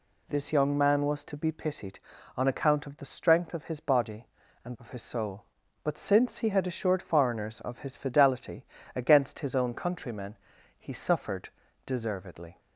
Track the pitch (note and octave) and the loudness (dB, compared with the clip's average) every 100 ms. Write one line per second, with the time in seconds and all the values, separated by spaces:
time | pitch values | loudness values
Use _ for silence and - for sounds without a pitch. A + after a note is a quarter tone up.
0 | _ _ _ C#3+ - D3 C#3 C#3+ C#3+ C#3+ | _ _ _ -4 0 2 2 2 2 2
1 | C#3+ D3 - D3+ D#3+ D#3 D#3 - F#2+ - | 0 -2 -4 -2 -4 -2 -6 -6 -10 -12
2 | - - - - C3 - D#3 D3+ C#3+ C#3+ | -20 -20 -12 -2 0 2 2 2 -2 -6
3 | C#3+ - - E3 F3 D#3 - D#3 - B2+ | -2 0 4 4 2 -8 -6 -6 2 2
4 | A2 G#2+ - _ _ _ A#2+ B2 A#2+ B2 | 0 -8 -14 _ _ _ -12 -12 -10 -4
5 | - B2 G#2+ G2 _ _ _ _ - - | -2 -2 -4 -6 _ _ _ _ -6 0
6 | - G#3 B3 - A3 F#3+ F3 - F3+ F#3 | 4 4 4 0 2 0 0 -2 0 -2
7 | - D#3+ B2+ A2+ G#2+ - - A#2+ C#3 - | 2 2 2 0 -4 -6 -8 -8 -6 -4
8 | C3+ C#3+ C#3 B2 - F#2 - - - - | 0 4 4 4 -8 -10 -12 -20 -10 -6
9 | B2 D3 C3+ - C#3 C3+ B2 A#2 F3+ F3+ | 6 6 6 -4 -2 0 -2 -2 -4 -4
10 | C3 G#2+ G2 A2 _ _ _ _ - B2+ | -6 -6 -8 -10 _ _ _ _ -4 0
11 | - F3 - F#2+ - _ _ _ - B2+ | 2 2 0 -6 -8 _ _ _ -4 -2
12 | A2+ G2 F#2+ - E2+ F2 _ | -2 -4 -8 -12 -14 -14 _